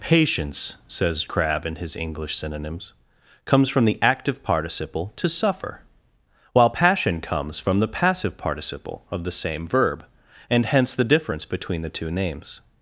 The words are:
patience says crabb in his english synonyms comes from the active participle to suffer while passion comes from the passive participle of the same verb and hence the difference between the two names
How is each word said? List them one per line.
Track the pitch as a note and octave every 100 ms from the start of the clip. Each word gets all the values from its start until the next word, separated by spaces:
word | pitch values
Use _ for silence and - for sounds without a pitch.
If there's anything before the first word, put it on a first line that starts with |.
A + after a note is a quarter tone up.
patience | - E3 D#3 - D2 - - - _
says | - F2 D#2+
crabb | - F#2 D#2 D2+
in | E2
his | D#2 E2+
english | - E2 D#2 D2+
synonyms | - D#2 D2+ D#2 E2+ - _ _ _ _ _
comes | - C3+ C3+
from | C3+
the | A2 G#2+
active | A#2 C3+ - B2
participle | - E2 D#2+ - D#2 E2 G2 -
to | E3+
suffer | - G#3+ F3+ - - _ _ _ _ _ _ _
while | B2 A#2
passion | - F3 G3 G#2 E2+
comes | - D#2 D2 D2+
from | - G2
the | G#2+
passive | - F3+ F#3 F#2 -
participle | - D2 - C#2+ - G1+ _
of | F#2+
the | F2
same | - E2+ D#2 E2
verb | B2+ G#2 D2+ - _ _ - -
and | A#2+ A2+
hence | C#3 B2
the | -
difference | A#2 D#3 - D#2 -
between | F2+ - E2+
the | D#2+
two | - D#2+
names | F2 F#2 D2 - - _ _